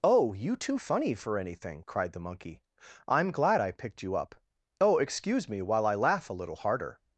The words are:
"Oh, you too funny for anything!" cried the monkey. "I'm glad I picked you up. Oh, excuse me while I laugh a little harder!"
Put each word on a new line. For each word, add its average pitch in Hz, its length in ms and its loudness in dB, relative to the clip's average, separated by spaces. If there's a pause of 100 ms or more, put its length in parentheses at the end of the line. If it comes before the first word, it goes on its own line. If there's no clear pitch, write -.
"Oh, 175 300 6
you 127 220 -2
too 269 220 -2
funny 240 400 0
for 104 240 -2
anything!" 87 480 -6
cried 90 260 -2
the 90 80 -12
monkey. 85 420 -12 (460)
"I'm 175 220 2
glad 165 320 2
I 98 100 0
picked - 320 -12
you 95 140 -2
up. 73 180 -4 (460)
Oh, 202 180 6
excuse 208 500 -2
me 101 140 -6
while 107 240 2
I 104 80 2
laugh 147 360 0
a 104 40 -6
little 85 220 -8
harder!" 104 420 -4 (200)